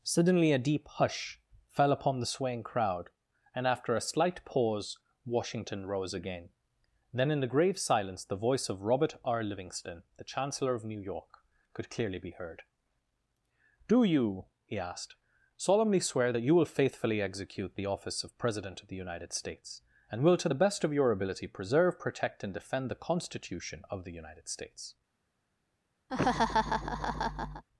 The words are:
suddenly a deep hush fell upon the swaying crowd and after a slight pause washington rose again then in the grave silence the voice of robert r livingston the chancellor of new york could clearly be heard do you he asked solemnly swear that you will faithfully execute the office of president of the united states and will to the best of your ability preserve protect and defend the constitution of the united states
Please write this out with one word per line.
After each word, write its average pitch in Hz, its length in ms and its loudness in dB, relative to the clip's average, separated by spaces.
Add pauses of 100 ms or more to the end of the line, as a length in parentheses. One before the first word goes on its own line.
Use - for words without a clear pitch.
suddenly 170 480 6
a 139 60 6
deep 143 300 2
hush - 540 -2 (260)
fell 143 240 4
upon 135 280 2
the 120 60 -2
swaying 123 380 -4
crowd 95 480 -2 (420)
and 127 140 0
after 123 280 0
a 107 60 2
slight - 440 0
pause 110 520 0 (280)
washington 104 600 -4
rose 95 280 -4
again 90 360 -8 (640)
then 127 160 2
in 151 120 0
the 123 120 -2
grave 180 240 2
silence 98 480 0
the 104 100 -4
voice 120 320 0
of 98 140 -6
robert 131 420 2
r 117 200 -2
livingston 92 600 -8 (140)
the - 60 -16
chancellor 135 500 -2
of 110 120 -4
new 107 140 -6
york 92 440 -8 (300)
could - 180 -10
clearly 101 260 -2
be 90 140 -8
heard 85 320 -12 (1200)
do 240 160 6
you 113 420 2 (200)
he 104 140 -6
asked - 380 -8 (380)
solemnly 202 440 4
swear 123 340 2
that 117 120 0
you 143 120 6
will 170 100 8
faithfully 113 560 0
execute 95 540 -6
the 98 120 -4
office - 360 -4
of - 160 -14
president 98 420 -4
of 101 60 -20
the 98 100 -10
united 85 360 -8
states - 480 -10 (300)
and 110 120 -2
will 175 140 6
to 170 120 -4
the 135 140 0
best 196 240 2
of 156 80 0
your 139 180 6
ability 98 380 -2
preserve 139 500 0
protect - 460 -4
and 98 80 -6
defend 131 380 -6
the - 120 -8
constitution - 880 -6
of 95 140 -8
the 87 80 -12
united 82 380 -14
states - 460 -12 (2750)